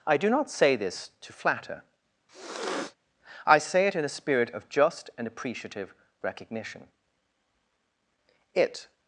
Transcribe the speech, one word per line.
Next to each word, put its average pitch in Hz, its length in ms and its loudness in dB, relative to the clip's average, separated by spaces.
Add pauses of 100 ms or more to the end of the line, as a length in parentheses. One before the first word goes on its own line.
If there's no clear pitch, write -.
I 151 120 4
do 185 120 2
not 269 200 2
say 139 260 6
this 101 360 -6 (100)
to - 120 -18
flatter: - 520 -4 (1600)
I 151 120 8
say 185 300 0
it 190 80 -2
in 156 80 -2
a 139 60 -4
spirit 123 400 0
of - 180 -12
just - 500 0
and 120 80 -6
appreciative 110 680 -10 (280)
recognition. - 680 -8 (1600)
It - 360 0 (180)